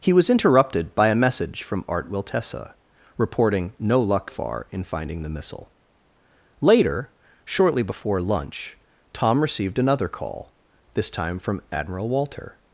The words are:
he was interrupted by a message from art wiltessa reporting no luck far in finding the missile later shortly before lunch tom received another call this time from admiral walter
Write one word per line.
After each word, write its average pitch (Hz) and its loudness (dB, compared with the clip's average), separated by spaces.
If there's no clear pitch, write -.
he 180 4
was 180 6
interrupted 131 4
by 110 6
a 107 4
message 120 0
from - -6
art 87 -4
wiltessa - -6
reporting 101 0
no 113 2
luck 98 0
far 58 -8
in 92 -6
finding 80 -6
the 78 -6
missile - -10
later 147 2
shortly 151 2
before 98 -2
lunch 87 -4
tom 123 2
received 107 -2
another 127 2
call - -10
this - -2
time 87 -4
from 101 -4
admiral 90 -4
walter 135 -4